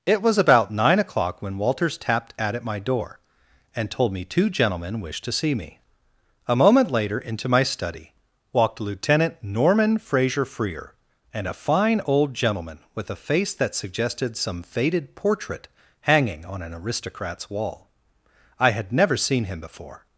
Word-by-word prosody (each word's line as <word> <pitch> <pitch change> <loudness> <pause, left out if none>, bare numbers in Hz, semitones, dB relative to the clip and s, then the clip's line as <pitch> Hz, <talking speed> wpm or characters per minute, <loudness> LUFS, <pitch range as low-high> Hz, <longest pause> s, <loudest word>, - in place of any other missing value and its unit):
It 205 +2 +3
was 225 -3 +4
about 115 - +6
nine 110 - +4
o'clock 90 - -2
when 95 -1 -7
Walters 135 +9 0
tapped 115 -2 -2
at 110 0 -1
at 120 - -6
my 110 -3 -5
door 120 +3 -4 0.6
and 110 -2 -4
told 125 -5 +1
me 95 -1 -7
two 180 - +1
gentlemen 105 - -1
wished 105 - -8
to 120 - -5
see 150 +5 +1
me. 115 -8 -8 0.7
A 120 - +2
moment 230 - +7
later 105 -3 -1
into 115 +1 -7
my 125 0 +5
study 85 - -4 0.4
walked 115 -2 +1
Lieutenant 150 - +1
Norman 190 - +3
Fraser 130 -4 +1
Freer 105 -8 -7 0.4
and - - -6
a - - -4
fine 215 +1 +2
old 140 -1 +2
gentleman 100 - -2 0.2
with - - -7
a - - -6
face 180 +7 -1
that 135 -5 -2
suggested 120 +4 -3
some 85 -6 -4
faded 145 - -2
portrait 210 +1 -3 0.3
hanging 130 - +3
on 95 -1 -9
an 85 0 -11
aristocrat's 100 +8 -7
wall. - - -7 0.7
I 130 0 +6
had 105 -3 -6
never 195 +11 +4
seen 130 -5 +1
him 95 -4 -9
before. 80 +1 -16
120 Hz, 165 wpm, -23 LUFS, 100-150 Hz, 0.7 s, moment